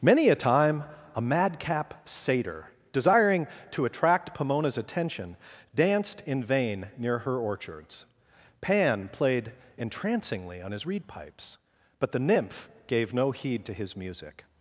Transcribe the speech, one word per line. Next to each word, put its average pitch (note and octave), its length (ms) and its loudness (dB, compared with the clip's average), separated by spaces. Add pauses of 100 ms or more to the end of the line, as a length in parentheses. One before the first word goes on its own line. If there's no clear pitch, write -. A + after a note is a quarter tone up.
Many C4+ 260 8
a D3+ 60 8
time D3 500 4 (300)
a A#2 60 -2
madcap D#3 880 -2
satyr F#2+ 640 -4 (220)
desiring F#3+ 540 4 (240)
to D3 120 -2
attract E3 500 2
Pomona's C#3+ 440 0
attention G#2+ 580 -6 (400)
danced G3+ 500 0
in C3+ 160 -2
vain A2 540 0
near A#2+ 240 -2
her B2+ 180 -2
orchards. F#2+ 680 -8 (560)
Pan C3+ 480 2
played B2 420 0 (240)
entrancingly G#2+ 840 -6
on G2 100 -8
his G#2 160 -8
reed F#3+ 220 -6
pipes, - 500 -18 (420)
but - 120 0
the B2 80 -2
nymph C#3 500 0 (160)
gave A#2 300 0
no C3 160 2
heed B2 340 -6
to A2 80 -10
his G2 240 -8
music. F#2 500 -12 (140)